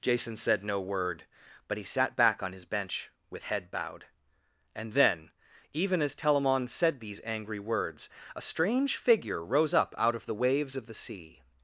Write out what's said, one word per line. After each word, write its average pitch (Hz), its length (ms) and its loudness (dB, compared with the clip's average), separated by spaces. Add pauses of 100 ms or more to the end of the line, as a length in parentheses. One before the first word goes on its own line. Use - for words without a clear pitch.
Jason 120 340 0
said 107 280 0
no 101 180 0
word, 92 440 -4 (420)
but 107 100 -2
he 104 60 -8
sat - 320 -2
back 113 260 4
on 92 120 -4
his 92 120 -14
bench - 460 -6 (180)
with - 160 -10
head 95 260 -4
bowed. 85 360 -6 (680)
And 110 200 -8
then, 95 360 4 (420)
even 175 300 0
as 147 120 0
Telamon 139 540 2
said 156 320 0
these 104 240 -8
angry 110 360 -6
words, 101 480 -2 (260)
a - 80 -6
strange 247 540 0
figure 113 480 2
rose 143 300 2
up 151 240 2
out 117 180 4
of 110 100 -8
the 113 80 -2
waves 131 420 0
of 117 100 -6
the 117 80 -12
sea. 90 480 -10 (220)